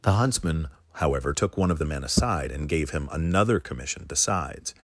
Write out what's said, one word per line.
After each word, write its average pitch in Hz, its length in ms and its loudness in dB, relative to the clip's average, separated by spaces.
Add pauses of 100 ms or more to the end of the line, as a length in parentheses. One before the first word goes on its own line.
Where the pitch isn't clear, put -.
The 98 100 4
huntsman, 87 560 0 (240)
however, 69 380 0
took - 280 0
one 92 140 4
of 76 100 0
the 76 80 0
men 73 180 -4
aside 76 480 0
and 73 160 -4
gave 78 220 0
him 73 220 -4
another 87 500 2
commission - 460 -10
besides. - 680 -2 (240)